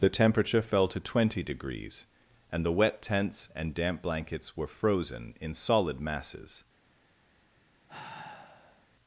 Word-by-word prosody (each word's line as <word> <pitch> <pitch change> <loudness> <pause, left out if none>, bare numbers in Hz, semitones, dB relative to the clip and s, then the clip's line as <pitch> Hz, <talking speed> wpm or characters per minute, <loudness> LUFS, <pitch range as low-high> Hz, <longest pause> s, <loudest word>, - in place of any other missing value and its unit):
The 95 - +7
temperature 110 +1 +4
fell 100 -4 +4
to 90 - -3
twenty 115 -3 +1
degrees - - -6 0.4
and 85 0 -2
the 85 - +3
wet 105 +5 +3
tents 100 -2 0
and 80 -1 -5
damp 85 -1 -1
blankets 80 -2 -5
were - - -2
frozen 95 -8 -1
in 80 0 -7
solid 70 -3 +3
masses. 75 -1 -5
90 Hz, 120 wpm, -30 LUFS, 80-110 Hz, 0.4 s, The